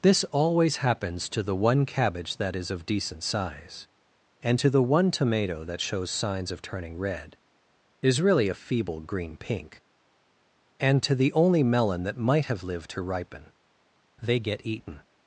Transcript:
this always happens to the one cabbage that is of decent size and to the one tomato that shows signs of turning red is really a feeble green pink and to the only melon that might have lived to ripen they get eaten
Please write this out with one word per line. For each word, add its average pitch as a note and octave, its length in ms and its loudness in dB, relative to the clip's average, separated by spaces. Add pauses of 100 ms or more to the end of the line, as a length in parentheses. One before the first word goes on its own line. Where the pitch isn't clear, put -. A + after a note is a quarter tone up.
this F#3+ 240 4
always E3 520 2
happens F#2 520 -2
to G#2+ 140 -2
the G2 120 0
one A#2 300 4
cabbage F2+ 520 -2
that F#2+ 180 -2
is F#2 160 -4
of F2 160 -6
decent F#2 340 -4
size - 680 -6 (540)
and A#2+ 180 0
to C#3 120 2
the C3+ 120 4
one E3 300 4
tomato G#2 540 0
that F2 160 -6
shows F#2 280 -4
signs F#2+ 420 -4
of F2 100 -10
turning E2+ 360 -10
red F2+ 380 -6 (640)
is C3 200 4
really E3 260 4
a F2+ 60 -2
feeble F#2 480 -4
green D#2+ 340 -6
pink - 460 -8 (1000)
and C3+ 240 4
to C#3 100 0
the C3 200 2
only E3+ 300 4
melon A2+ 400 2
that G#2+ 120 -4
might C3 300 2
have G2 180 -4
lived F2+ 300 -8
to F#2+ 100 -6
ripen F2+ 500 -8 (680)
they A#2+ 160 0
get G#2+ 260 -4
eaten A2 360 -8 (260)